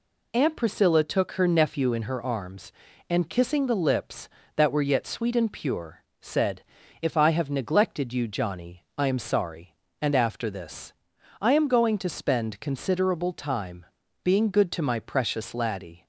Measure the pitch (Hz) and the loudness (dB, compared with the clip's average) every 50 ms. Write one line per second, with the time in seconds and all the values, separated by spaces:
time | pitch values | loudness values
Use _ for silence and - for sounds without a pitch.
0 | _ _ _ _ _ _ - 233 277 320 311 - 240 208 - - 208 180 165 156 | _ _ _ _ _ _ 0 2 2 2 2 0 -2 -2 2 4 4 6 6 4
1 | 151 - - 196 185 - - - 185 175 170 165 156 147 - 143 131 127 117 113 | 4 4 0 0 0 0 0 2 2 4 6 4 4 2 2 0 0 0 0 0
2 | 110 117 131 120 107 131 120 104 92 92 95 92 - - _ - - - - - | -2 -4 -6 -4 -2 -2 -2 -2 -4 -8 -12 -14 -16 -18 _ -20 -20 -20 -20 -20
3 | _ _ 175 175 170 - - 240 254 - - 294 277 247 233 196 165 151 123 101 | _ _ 0 0 0 2 2 0 2 2 2 0 0 0 0 0 2 2 2 2
4 | - _ - - - - _ - _ _ _ - 151 135 127 151 143 139 139 120 | -2 _ -18 -18 -18 -20 _ -20 _ _ _ 2 2 2 4 0 2 2 0 0
5 | - - - - 226 240 226 240 233 214 - - - 143 110 87 82 80 - - | 0 -6 -8 -4 -4 0 0 0 0 0 -4 -6 -4 -2 -2 -2 -4 -10 -14 -20
6 | _ _ _ _ - - - 143 117 104 117 - _ _ _ _ - - - _ | _ _ _ _ -20 -4 0 0 0 0 -2 -6 _ _ _ _ -20 -20 -14 _
7 | - 165 - 160 151 160 156 170 156 135 143 139 120 - 151 202 214 - _ - | -6 -2 2 4 4 4 4 2 0 0 -2 -4 -2 2 2 2 2 2 _ -6
8 | 139 120 123 127 120 110 101 - 123 104 95 90 85 85 90 - _ _ _ - | -4 -2 -2 -2 -2 -2 -2 -2 -2 -2 -2 -6 -10 -12 -14 -16 _ _ _ -2
9 | 143 135 131 123 - - - 117 92 85 80 80 85 _ _ _ _ _ _ _ | -2 0 0 -2 -2 0 0 0 0 -2 -8 -12 -18 _ _ _ _ _ _ _
10 | 151 147 143 135 120 113 - - - 110 95 95 85 - - - - - _ _ | -2 0 2 2 2 0 -2 -4 -6 -6 -4 -6 -10 -10 -12 -16 -16 -18 _ _
11 | _ _ _ _ _ - - - - 226 277 311 311 262 247 233 233 226 220 196 | _ _ _ _ _ -20 -12 -2 0 2 2 2 2 2 2 2 2 2 0 -2
12 | - 175 - - - - 131 120 113 110 110 - - 147 139 - - - 185 165 | -2 -6 -6 -4 -2 0 0 0 0 -4 -6 -6 -4 -4 -4 -4 -2 -2 0 2
13 | 185 185 180 160 175 180 170 - - 151 131 110 95 90 87 87 87 _ _ _ | 2 0 0 0 -2 -4 -4 -6 -4 -4 -4 -2 -4 -6 -10 -14 -16 _ _ _
14 | _ _ _ _ _ 180 185 208 226 214 180 208 202 175 - - 156 135 120 117 | _ _ _ _ _ 2 2 2 2 2 2 2 2 2 0 -2 -2 -2 -2 -2
15 | - - - 139 117 - - 113 107 - - 120 117 113 101 95 95 85 85 87 | -6 0 0 0 0 0 -4 -6 -6 -6 -4 -4 -2 -2 -2 -6 -8 -14 -16 -18
16 | _ | _